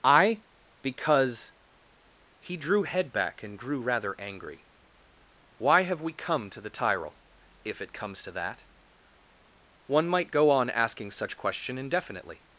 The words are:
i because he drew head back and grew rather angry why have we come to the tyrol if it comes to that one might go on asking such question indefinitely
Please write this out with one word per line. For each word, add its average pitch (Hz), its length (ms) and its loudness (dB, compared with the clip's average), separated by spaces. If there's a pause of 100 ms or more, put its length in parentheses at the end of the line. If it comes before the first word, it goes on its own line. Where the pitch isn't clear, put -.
i 180 400 6 (380)
because 135 720 2 (840)
he 175 180 -10
drew 175 260 2
head 165 280 -2
back - 320 -2
and 104 140 -10
grew 127 240 -4
rather 113 380 -2
angry 98 480 -12 (880)
why 156 260 4
have 175 180 -4
we 165 120 -6
come 123 380 -2
to 107 100 -14
the 107 80 -10
tyrol 95 460 -2 (500)
if 104 160 -6
it 95 120 -10
comes 101 300 -10
to 92 100 -10
that 90 340 -6 (1200)
one 151 220 2
might 180 220 0
go 151 200 6
on 127 200 4
asking 113 400 -2
such - 260 -6
question 104 400 -4
indefinitely 131 680 -6 (140)